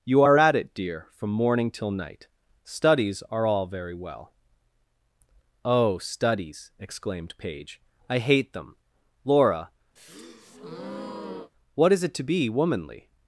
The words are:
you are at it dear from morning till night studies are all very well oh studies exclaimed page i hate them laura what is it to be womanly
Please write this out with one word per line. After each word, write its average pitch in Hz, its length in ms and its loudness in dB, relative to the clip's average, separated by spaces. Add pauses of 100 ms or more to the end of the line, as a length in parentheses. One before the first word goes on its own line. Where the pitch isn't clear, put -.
you 135 200 6
are 143 180 8
at 156 160 6
it - 200 -2
dear 85 360 -8
from 104 200 -6
morning 117 420 0
till 107 180 -6
night 92 380 -10 (340)
studies 123 580 0 (100)
are 113 140 -2
all 101 220 0
very 90 280 -10
well 85 380 -14 (1300)
oh 120 340 2
studies 98 800 -4
exclaimed 90 580 -10
page 76 440 -12 (260)
i 127 120 -2
hate 135 340 2
them 80 220 -12 (500)
laura 120 460 4 (2000)
what 165 160 4
is 180 140 2
it 170 100 -6
to 147 80 -8
be 147 260 -2
womanly 107 600 -4 (180)